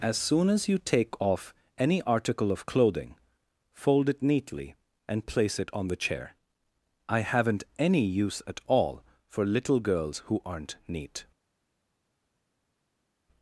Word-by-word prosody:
As 115 Hz, 0 st, +1 dB
soon 160 Hz, -, +3 dB
as 205 Hz, 0 st, +2 dB
you 195 Hz, -2 st, +3 dB
take 115 Hz, -10 st, +1 dB
off 95 Hz, -2 st, 0 dB, 0.2 s
any 170 Hz, +8 st, +3 dB
article 115 Hz, -4 st, 0 dB
of 95 Hz, -, -4 dB
clothing -, -, +2 dB, 0.5 s
fold 140 Hz, 0 st, +3 dB
it 140 Hz, -1 st, -2 dB
neatly 125 Hz, -, -1 dB, 0.3 s
and 110 Hz, 0 st, -4 dB
place 105 Hz, -2 st, 0 dB
it 95 Hz, -, -3 dB
on 95 Hz, -3 st, -4 dB
the 90 Hz, -, -2 dB
chair. -, -, -4 dB, 0.7 s
I 115 Hz, +2 st, +2 dB
haven't 115 Hz, -1 st, +1 dB
any 165 Hz, -1 st, +4 dB
use 100 Hz, 0 st, -1 dB
at -, -, -9 dB
all -, -, +2 dB, 0.2 s
for 105 Hz, -, -2 dB
little 125 Hz, +6 st, +2 dB
girls 80 Hz, -9 st, -1 dB
who 110 Hz, -1 st, -1 dB
aren't 85 Hz, -5 st, -9 dB
neat." 80 Hz, -5 st, -9 dB
110 Hz, 140 wpm, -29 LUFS, 95-140 Hz, 0.7 s, any